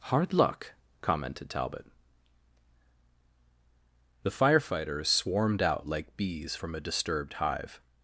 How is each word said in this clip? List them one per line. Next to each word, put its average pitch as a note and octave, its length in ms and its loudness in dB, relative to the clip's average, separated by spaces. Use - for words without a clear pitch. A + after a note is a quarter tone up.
"Hard D3+ 280 2
luck!" - 400 2
commented C#2+ 500 -2
Talbot. - 360 -4
The - 80 0
firefighters D#2+ 760 2
swarmed G#2 540 2
out D2 260 2
like D#2 280 -4
bees E2+ 400 -4
from E2 220 -6
a D#2 60 -6
disturbed D2+ 540 -4
hive. C#2 460 -4